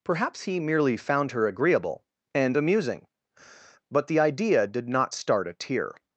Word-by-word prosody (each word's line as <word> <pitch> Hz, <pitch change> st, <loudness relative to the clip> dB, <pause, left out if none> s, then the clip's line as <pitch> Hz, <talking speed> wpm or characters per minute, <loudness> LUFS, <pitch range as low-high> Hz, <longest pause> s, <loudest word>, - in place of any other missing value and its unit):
Perhaps -, -, -2 dB
he 190 Hz, -3 st, -3 dB
merely 155 Hz, -6 st, +1 dB
found 140 Hz, +4 st, 0 dB
her 115 Hz, -3 st, +1 dB
agreeable 100 Hz, -3 st, 0 dB, 0.3 s
and 135 Hz, -1 st, +2 dB
amusing. 180 Hz, +9 st, +1 dB, 0.9 s
But 145 Hz, -, +1 dB
the 160 Hz, -1 st, +2 dB
idea 155 Hz, -, +3 dB
did 120 Hz, +4 st, -6 dB
not 130 Hz, 0 st, +1 dB
start -, -, 0 dB
a -, -, -11 dB
tear. -, -, -4 dB
145 Hz, 155 wpm, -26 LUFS, 125-155 Hz, 0.9 s, idea